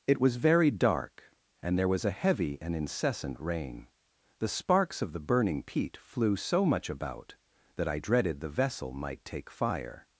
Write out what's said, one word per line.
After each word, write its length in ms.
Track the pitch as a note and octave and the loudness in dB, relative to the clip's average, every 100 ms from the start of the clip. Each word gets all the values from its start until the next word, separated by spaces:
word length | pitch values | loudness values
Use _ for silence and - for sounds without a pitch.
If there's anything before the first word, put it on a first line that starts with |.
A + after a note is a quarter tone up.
| - | 2
It 120 | C#3 | 4
was 160 | C3 | 4
very 360 | A#2+ D#3 E3+ D#3 | 4 4 6 4
dark, 540 | G#2 A#2 D2+ A1+ - - _ _ _ | 4 4 4 -2 -12 -20 _ _ _
and 160 | F2 F2+ | 0 2
there 100 | F#2 | 2
was 180 | F#2+ G#2 | 2 0
a 40 | |
heavy 480 | F#2+ F#3+ B2 D#2 C#2+ | 0 0 2 0 -2
and 140 | E2+ E2 | -4 -2
incessant 640 | D2+ - D3 A#2+ C#2+ B1 | -4 -2 -4 -2 -8 -6
rain. 480 | D#2+ E2+ C#2 A#1 A#1 _ _ _ _ _ | -4 -4 -4 -10 -16 _ _ _ _ _
The 100 | A2 | -6
sparks 540 | - - F#3 F3+ - | -4 2 2 2 -4
of 100 | F2 | -6
the 80 | D#2+ | -6
burning 420 | D2+ B2 G#2 D2 | 0 2 2 0
peat 340 | - - - - | -4 -4 -4 -8
flew 400 | - A#2+ A2+ G2 | -12 -2 0 0
so 280 | - F3 | 0 0
much 240 | F#3+ F#2+ - | 2 0 -2
about, 460 | C#2 C#2+ A#1 - - _ _ _ - | -8 -8 -10 -16 -20 _ _ _ -4
that 120 | D#2+ | -2
I 100 | D2+ | -2
dreaded 440 | F#2+ B2 F#2 C#2+ | 0 2 2 -4
the 80 | D#2 | -4
vessel 440 | D2+ C3 - C2 | -2 -2 -4 -8
might 320 | C2+ C#2+ C2 | -8 -8 -10
take 240 | - D#2 - | -10 -10 -12
fire. 580 | - A#2 E2+ A#1 A1+ _ | -6 -4 -4 -8 -14 _